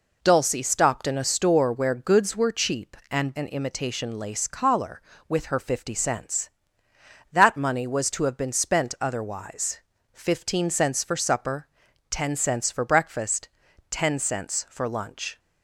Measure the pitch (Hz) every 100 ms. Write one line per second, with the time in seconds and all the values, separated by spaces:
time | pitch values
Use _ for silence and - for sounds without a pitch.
0 | _ _ - 170 143 123 127 - 156 127
1 | 143 135 131 - 180 160 131 120 131 123
2 | 151 202 196 208 233 - - 123 - -
3 | _ 139 139 131 147 139 135 - 131 -
4 | 117 110 107 107 - - 262 233 92 -
5 | _ - _ 160 - 131 - 123 - 107
6 | - 110 - - - _ _ _ _ _
7 | - - _ 165 208 - 139 127 123 139
8 | 131 - 147 127 131 - - 175 123 -
9 | 135 120 107 98 - - - - _ _
10 | _ - - 170 - 180 175 - 147 135
11 | - - - 123 127 139 - _ _ _
12 | _ - 143 147 - 120 - - 120 156
13 | - - 110 - - _ _ _ _ -
14 | 160 143 - 101 - - - - 123 113
15 | 101 - - - _ _